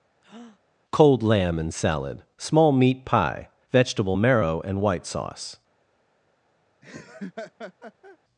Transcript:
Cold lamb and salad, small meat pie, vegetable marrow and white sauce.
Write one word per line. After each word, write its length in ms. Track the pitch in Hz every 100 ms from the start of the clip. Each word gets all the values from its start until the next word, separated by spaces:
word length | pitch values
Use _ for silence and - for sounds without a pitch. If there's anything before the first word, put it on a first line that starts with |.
| _ _ _ 226 240 214 _ _ _
Cold 300 | - 151 127
lamb 380 | 110 107 90 82
and 140 | 80
salad, 500 | - 98 76 69 62 _ _
small 340 | - 156 160
meat 320 | 131 127 131
pie, 460 | - 117 76 50 - _ _
vegetable 440 | 127 - - 98
marrow 480 | 95 117 123 82 82 -
and 160 | 95
white 240 | 104 87 -
sauce. 520 | 76 50 - - - _ _ _ _ _ _ _ _ _ _ _ _ - - - - 202 - 294 _ 208 _ 226 _ 392 359 _